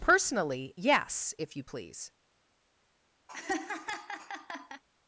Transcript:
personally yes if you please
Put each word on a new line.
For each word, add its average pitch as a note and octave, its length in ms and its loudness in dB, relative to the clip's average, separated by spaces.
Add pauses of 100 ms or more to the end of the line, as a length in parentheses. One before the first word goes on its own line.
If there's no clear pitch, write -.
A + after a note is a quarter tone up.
personally E3+ 760 4
yes - 600 2
if D#3 200 -6
you - 80 -8
please - 480 -10 (3000)